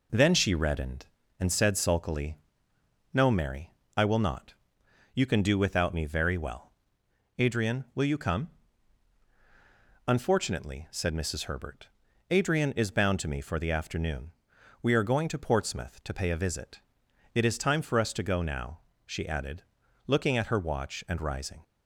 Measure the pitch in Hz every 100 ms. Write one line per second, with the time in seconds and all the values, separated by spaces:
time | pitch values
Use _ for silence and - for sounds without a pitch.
0 | _ 107 151 180 - 82 78 69 65 64
1 | - _ _ _ 92 - 107 95 - 85
2 | - 76 73 76 _ _ _ _ _ _
3 | _ 135 131 101 69 67 82 _ _ -
4 | 104 110 98 65 - _ _ _ _ _
5 | _ - 131 110 98 101 98 90 87 82
6 | 76 80 85 90 73 57 - _ _ _
7 | _ _ _ - 123 117 110 127 - -
8 | 143 147 107 90 165 _ _ _ _ _
9 | _ _ _ _ _ - _ _ _ _
10 | - 123 - 190 - 82 69 69 78 -
11 | 87 80 76 76 - 67 - - - _
12 | _ _ _ 185 185 156 143 - 104 110
13 | 101 95 80 69 - 82 82 80 - 85
14 | 82 69 71 _ _ _ - _ 117 117
15 | 107 135 160 - - 110 - - 60 -
16 | - - 87 82 92 80 - - _ _
17 | _ _ _ 120 117 - 143 151 - 117
18 | 110 - 90 90 85 67 62 - _ _
19 | - - - 76 69 71 _ _ _ _
20 | - 151 151 123 104 113 82 71 69 -
21 | - 82 78 67 67 78 - _